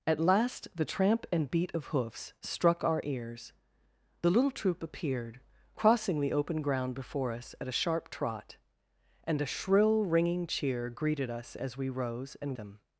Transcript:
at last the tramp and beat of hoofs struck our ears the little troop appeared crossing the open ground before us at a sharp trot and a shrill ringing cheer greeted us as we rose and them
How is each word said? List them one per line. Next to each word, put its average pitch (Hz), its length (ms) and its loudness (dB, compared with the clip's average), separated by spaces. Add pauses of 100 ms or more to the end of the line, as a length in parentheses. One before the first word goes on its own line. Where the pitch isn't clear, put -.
at 156 120 2
last 196 560 2
the 160 100 0
tramp 202 460 2
and 160 200 0
beat 170 240 0
of 156 120 -2
hoofs - 560 -4
struck - 440 2
our 160 180 2
ears 120 500 -6 (680)
the 175 100 4
little 254 200 4
troop - 320 -2
appeared 123 580 -4 (340)
crossing 190 460 4
the 143 120 2
open 147 300 0
ground 131 320 0
before 131 380 -4
us 120 280 -10
at 131 60 -6
a 127 60 -6
sharp - 360 -2
trot - 480 -6 (680)
and 151 160 0
a 143 60 0
shrill 214 580 2
ringing 170 420 2
cheer 123 420 -2
greeted 143 400 -2
us 120 280 -8
as 131 200 -6
we 135 120 -2
rose 127 480 -4
and 139 180 -4
them 104 260 -10 (180)